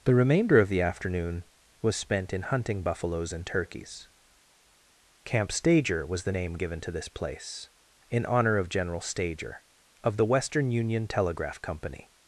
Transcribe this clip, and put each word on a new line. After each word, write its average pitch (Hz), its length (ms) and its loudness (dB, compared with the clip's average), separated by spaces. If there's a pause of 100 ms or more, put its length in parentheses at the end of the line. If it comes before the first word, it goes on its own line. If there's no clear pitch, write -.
The 127 120 6
remainder 151 420 6
of 101 120 8
the 95 120 4
afternoon 87 600 -2 (400)
was 110 120 2
spent 95 380 -2
in 92 80 -4
hunting 113 400 -2
buffaloes 85 500 -2
and 85 140 -8
turkeys. - 640 -6 (1160)
Camp 107 260 0
Stager 107 560 2
was 87 160 -4
the 98 80 -2
name 90 240 -2
given 85 280 -4
to - 100 -8
this 82 180 -6
place, - 600 -10 (400)
in 120 160 0
honor 113 320 2
of 90 120 0
General 87 320 -2
Stager, - 640 -6 (380)
of 110 140 0
the 110 100 4
Western 131 460 0
Union 113 380 0
Telegraph 82 520 -2
Company. - 500 -10 (160)